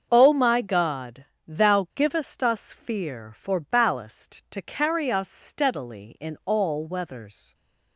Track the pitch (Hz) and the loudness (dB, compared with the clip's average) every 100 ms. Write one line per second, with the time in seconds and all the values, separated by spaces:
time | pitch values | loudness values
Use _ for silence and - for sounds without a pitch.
0 | _ 240 269 294 247 240 202 180 170 139 | _ 8 8 8 2 2 0 0 0 -2
1 | 123 123 - _ - 156 208 202 185 - | -8 -14 -20 _ -14 2 4 4 0 0
2 | 294 330 277 - 247 226 - - - 214 | 0 0 -6 -2 -2 -2 -8 -12 -6 -6
3 | 165 123 110 - - 185 151 240 226 131 | -4 -8 -12 -12 -4 -4 0 2 2 0
4 | 110 - - - _ 202 - - 302 330 | -8 -18 -20 -20 _ -12 -10 -2 -2 0
5 | 285 196 190 - - - 277 180 123 107 | 0 -2 -4 -12 -14 -2 -2 -2 -8 -12
6 | 107 - 160 - - 214 180 151 156 180 | -14 -10 -10 -8 -2 0 0 -2 -4 -6
7 | 175 123 104 - - _ _ _ _ | -6 -10 -14 -18 -20 _ _ _ _